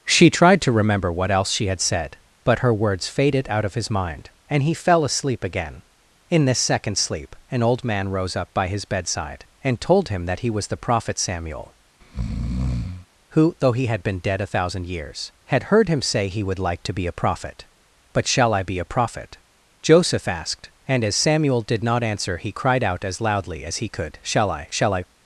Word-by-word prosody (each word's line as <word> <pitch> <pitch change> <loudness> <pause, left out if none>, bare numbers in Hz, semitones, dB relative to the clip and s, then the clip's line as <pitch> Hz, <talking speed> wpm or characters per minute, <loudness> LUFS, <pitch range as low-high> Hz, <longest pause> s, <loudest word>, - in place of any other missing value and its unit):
She 170 -3 +9
tried 175 +5 +7
to 130 - +3
remember 105 -4 +2
what 95 +3 -2
else 95 0 +2
she 110 - +1
had 95 -2 -3
said - - 0 0.3
but - - +3
her 125 -2 +3
words 105 -4 -1
faded 140 -2 +1
out 105 0 0
of 100 - -6
his 110 -4 -3
mind 90 -5 -5 0.2
and 150 -2 +2
he 165 +3 +2
fell 165 -1 +4
asleep 130 -2 -1
again. 85 -8 -6 0.5
In 165 -4 +4
this 130 -5 +2
second - - +1
sleep - - -1
an 125 -3 -1
old 120 +1 +2
man 100 -5 -2
rose 95 -2 -3
up - - -6
by 95 - 0
his 100 +1 -5
bedside 95 -3 -4 0.2
and 130 -4 0
told 180 0 +3
him 95 -5 -5
that 90 +2 -4
he 120 - -2
was 105 -4 -3
the - - -6
prophet - - -1
Samuel, 80 -3 -5 1.6
who 160 +2 +4
though 130 -2 +4
he 130 +3 -1
had 115 -2 -2
been 100 -4 -3
dead 95 +2 -2
a 100 - -2
thousand 90 -1 -3
years 85 -5 -8
had - - +1
heard 215 0 +5
him 155 -6 +1
say 100 0 +1
he 105 +2 -4
would 95 0 -4
like 85 -3 -3
to - - -4
be 95 -4 -4
a 85 - -3
prophet. - - -4 0.5
But - - +1
shall 115 -2 +4
I 95 - +1
be 95 0 -6
a 85 - -3
prophet? - - -4 0.4
Joseph 165 +1 +5
asked, - - -5 0.2
and 130 -4 +2
as 105 - 0
Samuel 150 -6 +3
did 115 +1 -3
not 120 +1 +1
answer 105 -5 -2
he 100 +6 -8
cried 130 +3 +1
out 90 +2 -2
as 95 -2 -5
loudly 105 -4 -2
as - - -4
he - - -5
could: - - -8
shall - - +1
I? - - -7
shall - - +1
I? - - -3
105 Hz, 210 wpm, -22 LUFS, 95-130 Hz, 1.6 s, She